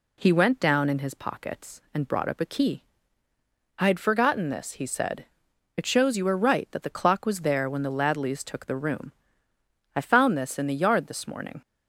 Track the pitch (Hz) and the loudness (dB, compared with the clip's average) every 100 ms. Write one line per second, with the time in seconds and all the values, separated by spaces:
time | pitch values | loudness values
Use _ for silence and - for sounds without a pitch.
0 | _ _ 190 170 202 262 156 147 143 143 | _ _ 4 6 4 4 2 2 2 0
1 | 139 - - - - - - - _ 151 | -4 -6 -10 -8 -12 -12 -14 -20 _ -6
2 | 139 107 82 - 165 - 269 - _ _ | -2 -2 -2 -4 -6 0 -2 -2 _ _
3 | _ _ _ _ _ _ _ - 196 185 | _ _ _ _ _ _ _ 0 2 2
4 | - 214 254 233 156 107 - - 131 - | 0 2 2 2 -2 -4 -8 -10 -8 -4
5 | - - - _ _ _ _ - - 247 | -4 -4 -12 _ _ _ _ -8 0 2
6 | 269 220 185 185 233 202 - - - - | 2 2 0 2 2 2 -2 -8 -8 0
7 | 175 196 214 190 156 139 135 139 139 135 | 2 2 -2 -2 0 0 0 -2 -2 0
8 | 143 151 135 139 - - - 131 151 135 | 0 0 -2 -4 -8 -10 -6 -4 -4 -4
9 | - _ _ _ _ _ _ _ _ 143 | -8 _ _ _ _ _ _ _ _ -8
10 | - 247 269 151 131 - 143 139 190 220 | 2 4 4 2 -2 -4 -4 0 2 2
11 | 156 - - - - 156 _ _ | -2 -12 -10 -10 -10 -12 _ _